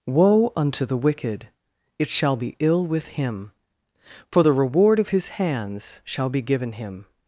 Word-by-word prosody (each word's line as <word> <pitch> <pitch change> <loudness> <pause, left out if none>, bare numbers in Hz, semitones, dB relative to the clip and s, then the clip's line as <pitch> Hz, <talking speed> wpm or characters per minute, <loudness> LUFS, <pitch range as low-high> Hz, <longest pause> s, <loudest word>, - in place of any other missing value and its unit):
"Woe 200 - +5
unto 145 -3 -1
the 130 - -2
wicked! 125 -6 -3 0.5
it 155 - -1
shall 140 -3 +2
be 120 -1 -8
ill 165 +4 +2
with 160 -1 -4
him: 105 -8 -6 0.8
for 175 - +6
the 155 -3 +5
reward 180 +12 +4
of 210 - -3
his 190 -2 -1
hands 115 - -5
shall 130 0 -3
be 135 +1 -2
given 125 -2 -3
him." 100 -3 -12
140 Hz, 165 wpm, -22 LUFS, 120-170 Hz, 0.8 s, for